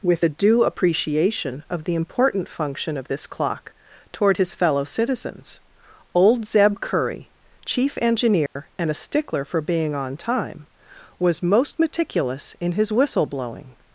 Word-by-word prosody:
With 175 -2 +3
a 165 - +5
due 210 +10 +4
appreciation 155 - 0
of 175 -3 -4
the 170 +1 -2
important 190 +3 0
function 150 0 -4
of 135 -1 -7
this 135 - -5
clock - - -4 0.4
toward 200 -3 +3
his 185 -2 0
fellow 145 -6 +1
citizens, 235 - -4 0.5
old 215 +6 +5
Zeb 205 -1 +4
Curry, - - -2 0.3
chief 270 +2 0
engineer 215 - +1
and 165 -3 -1
a - - -2
stickler 295 - -2
for 165 +3 -2
being 160 -2 -1
on 135 -1 -4
time, 180 - -4 0.5
was 175 -3 +2
most 215 - +2
meticulous 310 - -1
in 175 0 -1
his 215 +2 +1
whistle 255 - +3
blowing. 130 -1 -8
175 Hz, 145 wpm, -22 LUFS, 150-220 Hz, 0.5 s, a